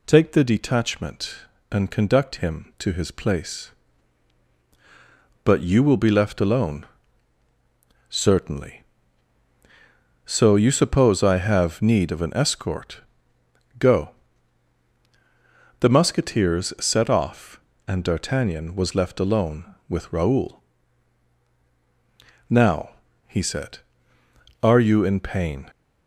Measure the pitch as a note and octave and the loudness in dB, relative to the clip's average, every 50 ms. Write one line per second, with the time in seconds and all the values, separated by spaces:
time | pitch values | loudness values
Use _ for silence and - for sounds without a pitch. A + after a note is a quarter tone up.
0 | _ - - D#3 D#3+ - - D#3+ C#3 A#2+ A2+ G2+ - - B2+ A#2+ A#2 - - - | _ 6 6 6 6 6 2 2 2 4 0 -2 -2 -2 -4 -2 -2 -4 -8 -8
1 | - D2+ - _ - - - - - _ _ _ _ _ - G2+ G2 F#2 - - | -10 -12 -10 _ -14 -14 -14 -18 -20 _ _ _ _ _ -2 -2 -2 -2 -2 -2
2 | G#2+ F#2+ B2+ C3+ C3+ - - - - E2+ D#2+ C#2+ - - _ _ - - D#2 F2 | 0 2 2 0 0 -2 -8 -6 -6 -6 -6 -8 -14 -18 _ _ -6 -6 -4 -4
3 | E2 - - - - A2+ F#2+ E2 - - - - - - _ _ _ _ _ _ | -6 -8 -10 -6 -4 -2 -2 -2 -4 -10 -14 -16 -16 -20 _ _ _ _ _ _
4 | _ _ _ _ _ _ _ _ _ _ _ _ _ _ _ _ _ _ - - | _ _ _ _ _ _ _ _ _ _ _ _ _ _ _ _ _ _ -20 -20
5 | _ _ _ _ _ _ _ _ _ A#2 G2+ - D#2+ F2 F#2 A2+ C#3 D3 C3+ F#2+ | _ _ _ _ _ _ _ _ _ 2 2 2 2 2 2 4 4 4 2 2
6 | A2+ A2 G#2 G#2 G#2 - - - G#2 G2 A2+ C3+ A2+ D#2 D2 D2 - - _ _ | 2 2 2 2 0 0 -2 -4 -2 0 0 -2 -2 -4 -6 -10 -14 -18 _ _
7 | _ _ _ _ _ _ _ _ _ _ _ _ _ _ _ _ _ _ _ _ | _ _ _ _ _ _ _ _ _ _ _ _ _ _ _ _ _ _ _ _
8 | _ _ - - - G#2+ F#2+ F2 - - D2 C#2+ - - - - _ _ _ _ | _ _ -10 -2 2 2 2 2 0 -4 -10 -10 -10 -14 -20 -20 _ _ _ _
9 | _ _ _ _ _ _ _ _ _ _ _ _ _ _ _ _ _ _ _ _ | _ _ _ _ _ _ _ _ _ _ _ _ _ _ _ _ _ _ _ _
10 | _ _ _ _ _ - - - A#2 A2 G2+ G#2 G#2 B2+ C3+ - C#3+ A#2+ - C3+ | _ _ _ _ _ -8 -2 2 4 4 4 4 4 2 2 2 0 0 2 2
11 | C3 A#2 F#2+ - - G2 F#2 F2+ F2+ A2+ G#2+ F#2 F2 E2 - - G#2+ A2 A#2 G#2 | 4 4 4 2 2 2 2 0 0 0 0 0 0 0 -2 -2 0 2 2 2
12 | F2+ D#2 E2 D#2 E2+ D#2 - A2 C#3+ - - - - - D#2+ D#2+ - - - - | 0 -2 -4 -6 -6 -4 -2 -2 -2 -2 -4 -6 -8 -8 -8 -8 -12 -18 -20 -20
13 | _ _ _ _ _ _ _ _ _ _ _ _ _ _ _ A#2+ - B2+ A#2 E2+ | _ _ _ _ _ _ _ _ _ _ _ _ _ _ _ 0 2 4 4 2
14 | D2 - _ _ _ _ _ _ _ _ _ _ _ _ _ _ _ _ _ _ | 0 -6 _ _ _ _ _ _ _ _ _ _ _ _ _ _ _ _ _ _
15 | _ _ _ _ _ _ _ _ _ _ _ _ _ _ _ _ - B2 B2 D3 | _ _ _ _ _ _ _ _ _ _ _ _ _ _ _ _ 2 4 4 4
16 | F3 - - - - - - A#2 G2 F2 E2+ F2 F#2 - - - - - - A2 | 2 2 -2 -4 -6 -4 -2 0 0 0 0 -2 -4 -8 -10 -8 -6 -2 -2 -2
17 | A#2 C3+ B2 F#2 C#2 C#2 - - - - - - _ _ _ _ _ - G2 F2+ | 0 0 0 -2 -2 -4 -12 -18 -20 -20 -20 -20 _ _ _ _ _ -6 -6 -4
18 | F2 F2+ E2+ D#2 - - C3+ C3 B2+ G2 E2 D#2 D#2+ E2 F2 G2 F#2 E2+ - G2 | -2 -2 -4 -4 -4 -4 -4 -2 -2 -2 -4 -6 -8 -8 -4 -4 -4 -2 -2 -2
19 | F2+ - - - F#2+ F#2+ A2 A2 F#2 D#2+ D2+ D#2+ F2 - - _ _ _ F#2 D#2+ | -4 -4 -4 -4 -2 -2 0 -2 -2 -4 -8 -12 -16 -18 -20 _ _ _ -8 -8
20 | - - - E2+ E2+ G#2 C3+ B2 E2+ - - _ _ _ _ _ _ _ _ _ | -6 -6 -4 -2 0 0 0 0 -2 -6 -12 _ _ _ _ _ _ _ _ _
21 | _ _ _ _ _ _ _ _ _ _ _ _ _ _ _ _ _ _ _ _ | _ _ _ _ _ _ _ _ _ _ _ _ _ _ _ _ _ _ _ _
22 | _ _ _ _ - - _ _ _ _ A#2 A#2+ A#2+ G#2 D#2+ D2+ - - - _ | _ _ _ _ -20 -20 _ _ _ _ 2 4 4 4 2 -2 -6 -14 -18 _
23 | _ _ _ _ _ _ - - - - - D#2 C#2 - - - _ _ _ _ | _ _ _ _ _ _ -6 -4 -4 -4 -6 -8 -10 -12 -18 -20 _ _ _ _
24 | _ _ _ _ _ _ _ _ _ _ _ _ - A2 A#2+ B2 A#2 G#2+ G#2+ G#2+ | _ _ _ _ _ _ _ _ _ _ _ _ 2 4 4 6 4 4 4 4
25 | F#2+ F#2+ G2 F#2 - - - G2 F2 D#2+ C#2+ C2+ C2 - _ _ _ _ _ _ | 2 2 0 -2 -4 -6 -4 -4 -4 -4 -6 -8 -12 -18 _ _ _ _ _ _
26 | _ | _